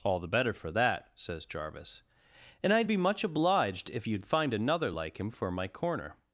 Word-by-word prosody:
"All 95 -2 +2
the 90 - -8
better - - +3
for - - -9
that," - - +2
says 80 -3 -6
Jarvis. - - -9 0.6
"And 190 - +6
I'd 225 0 +4
be 220 - +3
much 195 +2 +2
obliged 155 - +2
if 120 -3 -6
you'd 105 -3 -3
find 155 +1 +2
another 150 - +1
like 80 0 -6
him 105 +3 -4
for 105 -6 -4
my 90 +1 -3
corner." 170 - -4
115 Hz, 200 wpm, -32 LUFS, -, 0.6 s, And